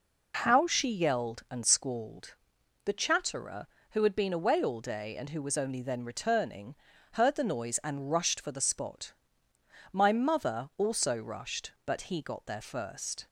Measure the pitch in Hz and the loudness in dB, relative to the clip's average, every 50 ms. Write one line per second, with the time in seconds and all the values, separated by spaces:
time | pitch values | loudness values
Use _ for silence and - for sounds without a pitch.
0 | _ _ _ _ _ _ - - - 240 240 269 339 339 - - - 254 220 185 | _ _ _ _ _ _ -8 -2 4 6 6 6 6 4 0 0 0 0 0 2
1 | 170 151 131 123 120 117 113 - - _ 127 123 113 - - - - 135 123 117 | 4 4 4 2 0 -4 -6 -8 -12 _ -8 -2 4 4 4 4 4 -4 -4 -4
2 | 110 110 110 - - - - _ _ _ _ _ _ _ _ _ _ - 202 - | -6 -8 -12 -16 -18 -18 -20 _ _ _ _ _ _ _ _ _ _ -4 -2 -2
3 | - - 320 370 370 - - 127 - 101 95 104 - _ _ _ _ _ - 220 | 0 0 0 0 0 -4 -6 -6 -8 -8 -10 -10 -12 _ _ _ _ _ 0 4
4 | 214 208 190 220 202 190 180 165 165 220 294 359 277 156 120 113 117 123 110 107 | 4 4 4 2 0 2 0 2 2 2 2 4 2 0 -2 -4 -6 -6 -4 -4
5 | 107 110 107 - 127 139 156 160 139 139 139 151 135 135 131 127 120 135 127 123 | -4 -6 -6 -6 -8 -6 -6 -4 -4 -2 0 0 0 -2 -4 -4 -4 -4 -4 -4
6 | 120 120 117 - - 226 233 220 180 113 - 95 101 113 147 _ _ - - - | -4 -6 -8 -4 0 2 2 2 0 -2 -6 -12 -12 -14 -16 _ _ -20 -20 -20
7 | - _ - - 233 269 285 - 277 208 147 117 117 120 117 - - 151 143 139 | -20 _ 2 4 4 4 4 2 0 0 0 0 -2 -2 -4 -2 -2 -2 -4 -4
8 | 135 139 156 170 175 - - - - 156 131 135 - - - - 131 104 - - | -2 2 2 2 2 2 -2 0 -4 -8 -4 0 0 0 0 -2 -6 -6 -6 -10
9 | - - - _ _ _ _ _ _ _ _ _ _ _ - - - - - 190 | -14 -14 -14 _ _ _ _ _ _ _ _ _ _ _ -20 -20 -20 -8 2 4
10 | 202 202 220 233 247 302 320 302 - 131 110 113 131 147 _ - 202 214 226 - | 6 6 6 6 4 4 2 2 2 0 -2 -2 -6 -8 _ 0 0 0 2 2
11 | - 143 120 113 110 113 104 101 - - - - - - _ _ _ - 135 - | 2 2 0 0 -2 -6 -6 -6 -6 -6 -8 -8 -8 -10 _ _ _ -4 -4 -4
12 | - - 185 160 143 - 113 - _ - 107 107 - - - 127 104 95 92 - | -2 -4 -4 -4 -4 -6 -8 -8 _ -8 -8 -8 -8 -6 -6 -6 -6 -6 -8 -8
13 | - - - - - _ | -8 -8 -8 -8 -10 _